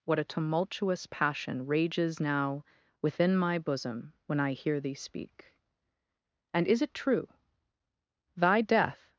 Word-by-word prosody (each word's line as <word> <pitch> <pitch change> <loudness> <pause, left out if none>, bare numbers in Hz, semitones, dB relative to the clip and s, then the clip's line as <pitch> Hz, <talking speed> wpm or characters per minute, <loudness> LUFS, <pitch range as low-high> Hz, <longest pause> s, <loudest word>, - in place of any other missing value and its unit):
What 155 -1 +1
a - - +1
tumultuous 170 +4 -2
passion 145 -3 -2
rages 160 +2 0
now 145 -1 -1 0.4
Within 175 +5 +3
my 175 -2 +2
bosom, 135 -3 -5
when 150 - -1
I 140 -1 +1
hear 145 +3 -2
thee 140 -1 -5
speak! 140 - -13 1.0
And 170 0 +2
is 230 +5 +4
it 300 - -1
true? 260 -3 0 1.1
Thy 180 +5 +6
death... 225 -1 +2
160 Hz, 130 wpm, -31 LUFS, 145-175 Hz, 1.1 s, Thy